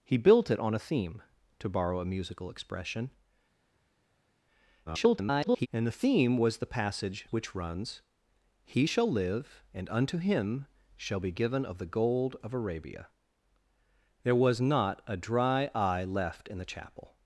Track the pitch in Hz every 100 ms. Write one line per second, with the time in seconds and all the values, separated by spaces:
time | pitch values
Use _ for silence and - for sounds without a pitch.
0 | - 127 143 233 - 107 110 110 - 151
1 | 87 110 - _ _ _ 107 92 87 90
2 | 90 95 90 - 90 - - 90 92 110
3 | 131 _ _ _ _ _ _ _ _ _
4 | _ _ _ _ _ _ _ _ - 80
5 | 233 226 202 143 151 247 - 117 113 -
6 | 254 233 123 123 117 113 120 123 104 -
7 | 101 95 - 113 - 95 85 87 110 -
8 | _ _ _ _ _ _ _ 120 - -
9 | 233 117 90 107 147 - _ 95 92 113
10 | 135 175 185 180 101 131 139 _ _ -
11 | - 98 95 87 117 135 123 92 87 110
12 | 117 127 131 - 107 127 104 80 71 50
13 | - _ _ _ _ _ _ _ _ _
14 | _ _ 123 123 127 120 131 147 98 -
15 | - 95 98 120 127 131 139 113 98 90
16 | 92 95 85 - - 92 90 - - -
17 | - _